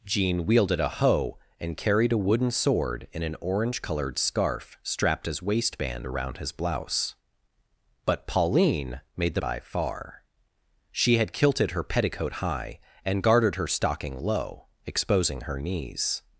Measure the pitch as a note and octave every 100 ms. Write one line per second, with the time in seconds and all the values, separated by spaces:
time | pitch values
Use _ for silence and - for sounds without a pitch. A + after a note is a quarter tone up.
0 | G2 G#2 F#2 F2+ E2 A#2 F#2+ E2 D2 -
1 | C3+ E2+ B1+ - _ _ E2+ D#2+ G#2+ G#2
2 | A#2 A#2 G2 A#2 B2 - C#3+ G2+ C2 A#1
3 | C2+ E2 E2 D#2+ F2 G2 A#2 - - D2+
4 | C#2 C2 - - F2 A1+ - - - -
5 | F2+ D#2 - D2+ F2+ A2 - - C2+ A#1+
6 | B1 B1+ C2 C2+ C#2+ - E2+ C2+ - -
7 | - - _ _ _ _ _ _ _ _
8 | - E2+ - F#2+ E2+ B2 F#3 E2 C2 A#1+
9 | _ - E2+ D#2 C2 A#1+ - F2+ D2+ -
10 | - - _ _ _ _ _ _ _ -
11 | - A2+ A2 - C#3+ - F#2 F2 - A#2+
12 | F#2+ - D#2 - F#2 C#2 A1 - _ -
13 | F#2+ G2 A2 A#2+ A2 F#2 D#2+ - D#2+ C#2+
14 | D2 C2 E2 G#2 G1+ E2+ - _ - -
15 | - G2+ E2+ C2+ C2 C#2 D2 F#2 C2 -
16 | - - _